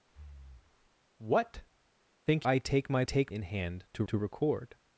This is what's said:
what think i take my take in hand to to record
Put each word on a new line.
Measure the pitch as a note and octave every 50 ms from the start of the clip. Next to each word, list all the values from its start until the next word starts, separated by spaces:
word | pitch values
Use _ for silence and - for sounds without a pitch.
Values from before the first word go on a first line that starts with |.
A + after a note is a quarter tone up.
| _ _ _ D2 D2+ C#2+ C#2 C2+ C2+ - - - _ _ _ _ _ _ _ _ _ _ _ _
what | A2 A2 D3 A3 A#3 - - - - _ _ _ _ _ _ _ _ _ _ _ _
think | - D#3 D#3 -
i | B2+ C3 C3
take | - - C#3 C#3 C3+
my | - C3+ C3
take | B2+ - - C#3 C#3 -
in | G2 G#2+
hand | G#2 E2+ G#2+ G2 F2+ F2 F2+ F2+ - _ -
to | - G#2+ -
to | -
record | G2+ G#2 G2 - - D3+ D3+ A#2+ G2 B2+ - - _ _ _ _